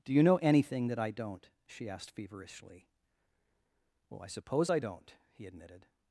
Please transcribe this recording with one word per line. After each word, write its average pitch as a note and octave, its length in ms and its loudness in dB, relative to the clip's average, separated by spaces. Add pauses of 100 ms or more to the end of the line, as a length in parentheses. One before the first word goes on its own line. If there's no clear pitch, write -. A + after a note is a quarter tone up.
"Do C3 100 -4
you D3 100 8
know F3+ 140 8
anything C#3+ 500 2
that A#2 120 -4
I A2 120 -2
don't?" G#2 380 -10 (180)
she A#2 220 -12
asked F#2+ 220 -12
feverishly. F#2+ 760 -16 (1200)
"Well, F#2+ 140 -16
I F#2 40 -16
suppose D3+ 440 -2
I E3 100 0
don't," G#2 380 -10 (160)
he G2+ 140 -16
admitted. F2+ 400 -20 (240)